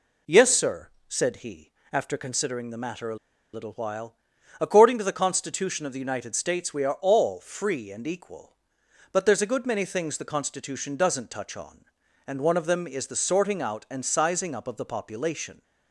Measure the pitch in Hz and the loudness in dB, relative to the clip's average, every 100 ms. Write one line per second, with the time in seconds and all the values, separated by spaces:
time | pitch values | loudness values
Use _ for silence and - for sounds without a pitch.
0 | _ _ - 175 262 - 143 85 - _ | _ _ 6 8 8 6 2 -2 -12 _
1 | _ - 135 - 120 82 76 _ _ 143 | _ 0 0 0 -14 -14 -20 _ _ -4
2 | - 143 131 123 143 123 120 113 120 104 | -2 -6 -4 -4 -4 -6 -8 -8 -8 -8
3 | 117 110 _ _ _ 110 107 104 110 107 | -8 -8 _ _ _ -12 -12 -8 -8 -6
4 | 117 _ _ _ _ - 160 208 233 240 | -10 _ _ _ _ -6 6 10 8 6
5 | 196 175 185 180 165 - 190 - 147 131 | -4 0 0 0 -4 -6 -6 -4 -8 -8
6 | 131 131 117 - - 180 175 147 135 139 | -6 -6 -4 -4 -2 -4 -4 -2 -2 0
7 | 190 220 120 90 - - 202 151 101 101 | 4 6 4 -2 -14 -6 -4 -4 -6 -10
8 | 127 175 - 82 - _ _ _ _ _ | -8 -10 -12 -20 -20 _ _ _ _ _
9 | - 190 190 196 202 262 247 208 180 185 | -2 2 4 4 2 -2 0 -2 -2 -4
10 | 160 - 147 147 135 139 - 131 143 139 | -4 -6 -4 -4 -4 -10 -10 -8 -8 0
11 | 180 135 110 107 98 104 76 - _ _ | 2 2 -8 -10 -10 -12 -14 -20 _ _
12 | _ _ - 139 151 175 156 175 175 131 | _ _ -10 0 2 2 0 -2 -2 -6
13 | - 123 - 185 202 196 120 110 - 135 | -6 -4 2 2 2 0 -4 -6 -8 -8
14 | 123 - 160 175 185 120 127 110 120 113 | -2 0 2 0 -4 -8 -8 -8 -6 -6
15 | - 110 160 151 - 78 _ _ _ | -8 -6 -4 -4 -10 -14 _ _ _